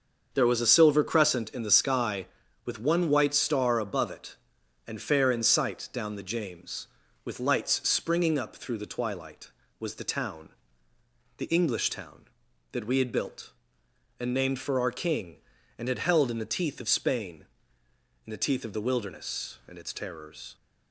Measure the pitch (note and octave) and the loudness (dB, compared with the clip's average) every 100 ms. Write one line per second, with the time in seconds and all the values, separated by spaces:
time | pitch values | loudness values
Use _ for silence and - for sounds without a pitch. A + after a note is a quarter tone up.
0 | _ _ _ - A#2+ A#2 A#2 - D#3+ C#3+ | _ _ _ 2 4 4 4 8 8 6
1 | D3 D#3+ D3+ B2 A2 B2+ A2 - - C3 | 4 4 4 2 -4 -6 2 2 2 0
2 | A#2 G2+ F2+ _ _ _ - G#2+ B2 E3+ | 0 -2 -6 _ _ _ -8 -2 0 2
3 | E3+ C#3+ D3 - - C#3+ B2 A#2 G2+ C3+ | 4 4 4 2 0 2 2 2 0 -2
4 | A2 E2+ - - _ _ _ _ - A2 | -2 -4 -14 -18 _ _ _ _ -12 -10
5 | - C#3+ C3 A#2+ A2+ - B2 F#2 - B2 | 0 2 4 2 2 2 0 -4 -10 -6
6 | G#2+ G2+ F#2+ A2+ G2+ F2 - - - _ | -6 -6 -6 -6 -6 -10 -12 -12 -12 _
7 | _ _ - A2 C3 C3 - - - - | _ _ -10 -2 2 2 2 -2 0 -2
8 | - E3+ E3+ D3+ A2 - - A2 G#2 - | 0 2 4 2 -2 -8 -4 -4 -4 -4
9 | A#2 F#2+ D#2+ D2+ - _ _ _ A2 - | -2 -4 -10 -16 -20 _ _ _ -8 -6
10 | A2 C#3 A#2+ D#2+ D#2+ _ _ _ _ _ | -4 -2 -4 -6 -16 _ _ _ _ _
11 | _ _ _ - - E3+ E3+ A2 - - | _ _ _ -8 0 2 2 2 -2 -4
12 | D#2+ - - _ _ _ _ B2+ G#2+ C3+ | -10 -16 -20 _ _ _ _ -6 0 2
13 | B2+ A2 G2 - - _ _ _ _ _ | 2 0 -2 -8 -18 _ _ _ _ _
14 | _ _ B2 B2+ C3+ C3 - C3 B2 A#2+ | _ _ -2 0 0 -2 0 2 0 0
15 | F3 C3+ F2 D2+ _ _ _ - A#2+ B2 | 0 0 -4 -16 _ _ _ -8 -4 0
16 | - E3+ C3 A2+ A2 - E3 - A2+ - | 4 4 4 0 -4 -2 -2 -2 -2 0
17 | D3+ B2 F#2+ D#2+ - _ _ _ _ _ | 0 -2 -4 -12 -20 _ _ _ _ _
18 | _ _ - G#2+ - C3 A2+ G#2 A2 B2+ | _ _ -12 -6 0 0 -2 -2 0 0
19 | G2 D#2 - - - - - F2 E2+ - | -2 -10 -8 -8 -8 -14 -16 -12 -10 -8
20 | G2 D#2+ D#2 - - - _ _ _ | -8 -10 -14 -14 -18 -18 _ _ _